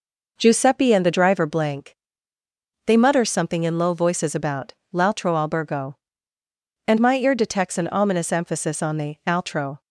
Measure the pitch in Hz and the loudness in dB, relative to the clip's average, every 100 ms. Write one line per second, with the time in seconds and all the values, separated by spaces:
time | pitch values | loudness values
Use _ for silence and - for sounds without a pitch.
0 | _ _ _ _ 226 226 254 269 262 202 | _ _ _ _ 4 4 2 2 2 4
1 | 175 165 180 190 156 165 151 139 - _ | 2 2 2 2 -2 -2 -4 -6 -14 _
2 | _ _ _ _ _ _ _ _ - 226 | _ _ _ _ _ _ _ _ 2 4
3 | 254 277 220 - 165 170 165 170 175 170 | 6 4 0 -2 -2 -2 -2 0 -2 0
4 | 170 175 156 156 151 139 123 _ _ 175 | -2 0 -4 -4 -4 -6 -10 _ _ 0
5 | 185 - 185 165 151 165 151 143 135 135 | 0 0 -2 -2 -2 -4 -4 -6 -8 -14
6 | _ _ _ _ _ _ _ _ - 220 | _ _ _ _ _ _ _ _ -2 2
7 | 240 269 262 247 220 202 180 - 170 196 | 4 2 0 0 -2 -2 -4 -4 -4 0
8 | 208 180 165 170 170 160 165 151 156 156 | 0 0 -2 -4 -4 -4 -4 -4 -4 -4
9 | 147 151 - 175 - 156 139 147 _ | -6 -6 -4 -4 -4 -6 -6 -10 _